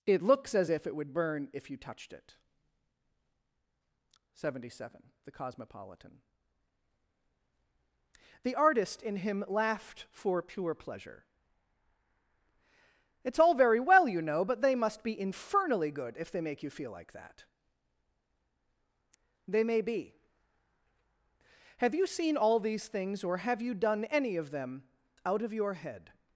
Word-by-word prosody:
It 195 -4 +4
looks 270 +4 +3
as 185 -4 +3
if 160 -2 -1
it - - -6
would 150 -3 -8
burn 155 -4 -2
if 140 - -11
you 135 - -10
touched - - -15
it." - - -21 2.0
Seventy 130 -6 -8
seven - - -16
THE - - -18
COSMOPOLITAN - - -14 2.2
The 250 +1 -2
artist 275 - +3
in 210 -3 -5
him 205 +1 -3
laughed 220 +1 -2
for 185 -3 -2
pure 175 -2 -6
pleasure." - - -15 2.0
It's 255 +5 +1
all 340 +1 +8
very 240 -4 +6
well, 375 +5 +9
you 175 -8 -2
know, 160 +3 0
but 245 0 -2
they 265 -2 +4
must 215 -2 -2
be 225 -1 -5
infernally 195 - 0
good 125 -5 -9
if 165 +1 -9
they 180 - -4
make 150 -3 -7
you 145 - -7
feel - - -10
like - - -17
that."" - - -19 2.0
They 215 +3 +2
may 225 -1 +2
be. 230 +1 -6 1.6
Have 245 +3 +2
you 380 +3 +2
seen 345 -4 0
all 225 0 +4
these 220 0 -3
things, 200 -2 -5
or 180 +1 -1
have 245 +4 -2
you 245 0 -4
done 215 +2 0
any 250 -4 0
of 160 -4 -5
them 130 -2 -8 0.4
out 200 +4 0
of 235 -2 -5
your 205 -2 -2
head 150 - -13
210 Hz, 140 wpm, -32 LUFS, 165-235 Hz, 2.2 s, well